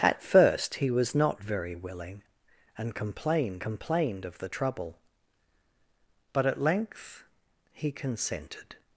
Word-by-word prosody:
At - - +4
first - - +7
he 135 - 0
was 125 -1 +1
not 150 -8 +2
very 100 -4 -4
willing, 90 +2 -11 0.5
and 110 -1 -6
complained 105 - -2
complained 110 - -2
of 90 -1 -10
the 95 - -6
trouble, 90 -7 -4 1.3
but 135 0 +2
at 135 - +1
length 190 +10 -2 0.5
he 150 -2 -3
consented. 135 -5 -5
110 Hz, 120 wpm, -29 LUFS, 95-140 Hz, 1.3 s, first